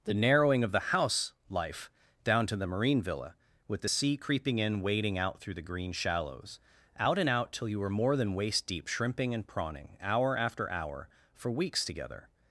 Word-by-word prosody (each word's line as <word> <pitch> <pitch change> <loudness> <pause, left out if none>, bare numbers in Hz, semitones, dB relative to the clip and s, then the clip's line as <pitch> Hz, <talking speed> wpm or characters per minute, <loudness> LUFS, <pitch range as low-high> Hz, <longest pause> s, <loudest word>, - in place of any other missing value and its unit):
the - - -1
narrowing 135 +4 +6
of 115 - 0
the - - +1
house - - +3
life - - -5 0.3
down 115 -1 +4
to 105 - -2
the 95 -1 -3
Marine 115 +8 +2
Villa 90 - -6 0.3
with - - -5
the - - -1
sea 140 0 +3
creeping 135 -5 0
in 105 -2 0
wading 100 0 0
out 95 +1 -2
through 100 - -9
the 85 - -8
green 90 +2 -7
shallows, 85 -1 -3 0.4
out - - +3
and - - +3
out 120 0 +1
till 120 - -5
you 105 -1 -3
were 100 0 -2
more 115 +8 +2
than 110 -8 0
waist 105 +2 +1
deep 85 -6 -5
shrimping 125 +1 -1
and 110 -3 -5
prawning 75 -7 -7
hour 120 +7 +2
after 115 0 -1
hour 80 -5 -6 0.2
for 120 - -5
weeks 170 +7 0
together - - -8
110 Hz, 195 wpm, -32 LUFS, 95-125 Hz, 0.4 s, narrowing